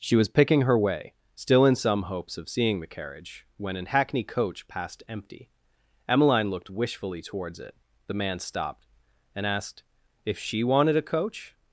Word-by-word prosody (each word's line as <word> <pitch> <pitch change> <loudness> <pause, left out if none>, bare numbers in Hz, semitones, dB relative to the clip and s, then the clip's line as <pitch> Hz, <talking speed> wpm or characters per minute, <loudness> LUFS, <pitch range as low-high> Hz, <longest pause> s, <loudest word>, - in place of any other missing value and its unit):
She - - +2
was 110 -3 +5
picking 145 0 +6
her 125 -2 +5
way, 100 -3 -1 0.2
still 130 0 +5
in 135 -1 +7
some 105 -4 0
hopes 90 -2 -7
of 85 - -11
seeing 110 -5 +1
the 80 - -11
carriage, - - -13
when 95 -2 -6
an 90 -1 -7
hackney 135 +1 +1
coach - - -4
passed - - -9
empty. - - -13 0.6
Emmeline 125 -5 +5
looked 95 0 -8
wishfully 95 -4 -5
towards 85 -2 -9
it. - - -15 0.3
The - - -6
man 95 -3 -3
stopped, 65 - -6 0.5
and 100 +1 -4
asked 100 -1 -4 0.4
if - - -3
she 110 +1 -3
wanted 140 +5 +4
a 155 - +3
coach? 165 +8 -5
105 Hz, 175 wpm, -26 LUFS, 95-130 Hz, 0.6 s, in